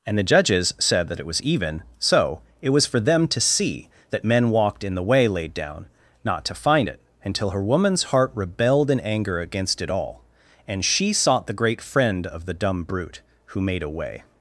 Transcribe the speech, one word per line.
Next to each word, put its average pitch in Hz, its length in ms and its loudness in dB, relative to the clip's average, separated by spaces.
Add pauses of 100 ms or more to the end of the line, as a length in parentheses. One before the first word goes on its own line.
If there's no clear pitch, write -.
And 104 120 0
the 104 60 2
judges 104 560 4
said 87 300 0
that 85 100 -6
it 69 60 -10
was 82 160 -6
even 92 420 -2 (160)
so; 85 420 2 (200)
it 135 80 -2
was 139 180 4
for 123 120 0
them 160 280 4
to - 120 -4
see 113 480 -2 (240)
that 107 120 -4
men 117 260 4
walked 107 360 2
in 95 100 -4
the 90 80 -2
way 123 240 4
laid 85 260 -2
down, 76 340 -8 (360)
not 90 220 -2
to 101 100 -6
find 147 340 2
it - 140 -10 (220)
until 98 260 -4
her 98 140 -2
woman's 175 400 2
heart 131 320 2
rebelled 120 560 0
in 131 80 2
anger 104 420 -2
against 95 400 -4
it 85 100 -4
all, 78 320 -6 (440)
and 95 180 -4
she 208 280 0
sought 131 340 2
the 117 60 -6
great 113 280 0
friend 98 460 0
of 82 180 -12
the 90 80 -6
dumb 92 300 -2
brute, 87 380 -8 (260)
who - 140 -4
made 92 220 -2
a 76 60 -6
way. 73 340 -8 (180)